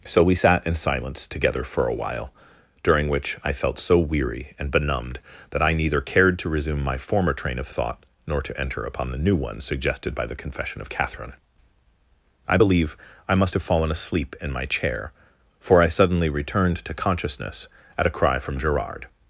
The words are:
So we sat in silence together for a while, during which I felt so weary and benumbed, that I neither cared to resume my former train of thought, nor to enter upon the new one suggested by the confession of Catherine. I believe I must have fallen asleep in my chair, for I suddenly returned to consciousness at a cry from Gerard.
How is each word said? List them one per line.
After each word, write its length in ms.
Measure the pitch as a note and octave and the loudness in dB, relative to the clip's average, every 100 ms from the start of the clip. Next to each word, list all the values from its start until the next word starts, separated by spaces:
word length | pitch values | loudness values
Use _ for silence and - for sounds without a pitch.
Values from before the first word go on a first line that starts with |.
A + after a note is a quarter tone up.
So 180 | - - | 2 4
we 120 | F2 | 4
sat 320 | F2+ F#2 F2+ | 6 4 4
in 100 | - | 0
silence 520 | D#2+ D#2 C2+ B1+ - - | 0 0 -2 -4 -4 -4
together 360 | D2+ C2+ A#1+ | -2 -2 -2
for 240 | B1 - A#1+ | -4 -2 -2
a 60 | |
while, 380 | A1+ G#1 A#1 A#1 _ - - _ _ | -2 -4 -6 -10 _ -20 -20 _ _
during 260 | F2 D2+ D2 | 2 2 2
which 280 | C#2+ - - | 0 -2 -6
I 80 | D2+ | -6
felt 280 | C#2 C2+ C2+ | -2 -2 -2
so 200 | - F2 | 4 4
weary 540 | D2+ D2+ B1+ A1+ - - | 4 0 -2 -6 -12 -8
and 140 | C#2 | -2
benumbed, 480 | D2 D2 C2 B1 B1 - - - | 0 0 -2 -4 -12 -14 -20 -8
that 120 | C#2+ | 0
I 120 | D#2 | 0
neither 260 | D#2+ D#2 C#2+ | 2 2 0
cared 400 | - F#2+ F#2+ F#2 | 2 4 4 4
to 100 | E2+ | -2
resume 320 | D#2 D#2 D2 | -2 -2 -2
my 160 | C2+ C2 | -2 -4
former 360 | - G#2 F2 | -2 0 0
train 260 | C2+ C#2 B1 | -2 -4 -6
of 80 | - | -6
thought, 380 | - A#1 - _ _ | -6 -6 -8 _ _
nor 160 | - D2 | -6 -4
to 180 | - - | -4 -6
enter 240 | C2+ B1 | -6 -6
upon 280 | A1+ - B1+ | -8 -6 -6
the 60 | B1 | 0
new 180 | E2+ | 2
one 240 | F2+ B1 G#1 | 2 0 -6
suggested 560 | - C2+ C2+ - - | -6 -2 -2 -4 -6
by 100 | C2+ | -6
the 100 | A#1 | -6
confession 460 | B1 - B1+ - - | -6 -10 -8 -8 -10
of 80 | G#1 | -8
Catherine. 440 | - C2+ - B1+ - _ _ _ _ _ _ _ _ _ _ - | -4 -4 -6 -14 -16 _ _ _ _ _ _ _ _ _ _ 0
I 100 | F#2+ | 4
believe 400 | G2+ F2+ D#2 - - - - | 6 4 2 -4 -20 -16 0
I 60 | |
must 220 | F#2+ F#2 | 2 2
have 80 | F#2+ | 0
fallen 280 | - E2+ D#2 | 0 0 2
asleep 460 | D#2 - F2+ B1+ - | 0 0 0 -2 -8
in 100 | D2 | -6
my 140 | B1+ C2 | -6 -4
chair, 460 | - D2 A1+ A1 _ _ _ _ _ | -2 -2 -4 -10 _ _ _ _ _
for 200 | - F2+ | 6 6
I 80 | E2+ | 8
suddenly 400 | - F#2 F2 D#2+ | 6 4 4 2
returned 500 | D2 D2 G#2 F2+ E2+ | 0 -2 2 2 0
to 100 | - | -6
consciousness 720 | - G2 F2 - - G1+ - - - - - | -4 -2 -2 -4 -6 -6 -6 -6 -10 -10 -2
at 100 | E2+ | -2
a 80 | |
cry 240 | - D#2 C2 | 2 0 2
from 200 | - C#2 | -4 -2
Gerard. 480 | D2+ C#2+ - G1+ - _ | 0 0 -2 -10 -16 _